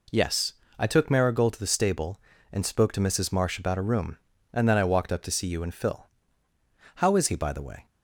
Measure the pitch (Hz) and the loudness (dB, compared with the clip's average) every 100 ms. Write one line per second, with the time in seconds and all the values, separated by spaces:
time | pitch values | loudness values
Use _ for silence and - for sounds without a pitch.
0 | - 113 76 - - - _ - 110 160 | -2 -2 0 -2 -4 -8 _ -6 2 2
1 | 156 135 127 120 117 - 98 - 104 87 | 4 2 2 4 0 0 -4 0 0 0
2 | 80 98 _ _ _ 98 92 - 110 - | -6 -8 _ _ _ -4 -2 2 2 2
3 | 95 - 95 95 90 - 92 92 101 117 | 0 0 -2 0 0 -2 -4 -2 -2 -2
4 | 82 78 _ _ _ 120 113 107 92 92 | -4 -10 _ _ _ 0 4 4 4 2
5 | - 87 - - 92 85 85 - 110 - | 0 -6 -4 -4 -4 -4 -6 -4 -4 -4
6 | - _ _ _ _ _ _ _ - - | -14 _ _ _ _ _ _ _ -20 0
7 | 185 202 - 87 76 73 69 50 _ _ | 2 4 2 -2 -2 -4 -10 -16 _ _